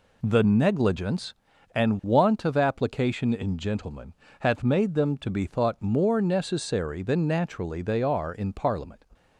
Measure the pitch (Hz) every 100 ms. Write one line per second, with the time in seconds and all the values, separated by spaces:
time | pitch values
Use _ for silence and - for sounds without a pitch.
0 | _ _ 110 113 107 104 170 180 110 87
1 | 90 170 - - _ _ _ 113 113 101
2 | 98 123 196 220 165 143 139 - 120 -
3 | 123 120 120 117 101 87 98 104 90 69
4 | 64 - - - 127 117 123 156 214 151
5 | 147 139 - 98 95 - 117 - 98 123
6 | 202 226 190 185 - 170 - 110 78 80
7 | 95 160 151 160 175 - 85 80 90 113
8 | 131 123 80 90 98 - 139 95 85 -
9 | _ - _